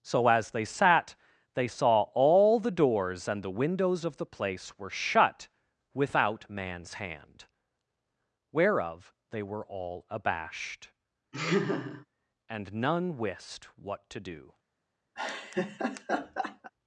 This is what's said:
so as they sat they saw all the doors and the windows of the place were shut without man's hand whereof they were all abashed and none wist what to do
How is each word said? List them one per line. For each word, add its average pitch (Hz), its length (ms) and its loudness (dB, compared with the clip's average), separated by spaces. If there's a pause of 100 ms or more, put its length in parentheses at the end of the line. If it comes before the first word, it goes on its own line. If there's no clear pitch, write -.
so 123 260 2
as 113 240 4
they 110 140 -2
sat - 500 4 (380)
they 127 140 -2
saw 117 360 4 (100)
all 196 480 6
the 226 100 -2
doors 107 560 2
and 104 160 -2
the 95 140 -6
windows 180 480 0
of 160 100 -4
the 175 100 -8
place - 540 -6
were 98 100 -10
shut - 600 2 (440)
without 127 560 0
man's 92 440 -8
hand 73 520 -12 (1080)
whereof 117 600 0 (180)
they 110 120 -6
were 104 220 -8
all 90 440 -10
abashed - 840 -6 (1600)
and 101 240 -10
none 156 460 -2
wist - 460 -8 (120)
what 95 360 -12
to 120 80 -12
do 82 340 -14 (2250)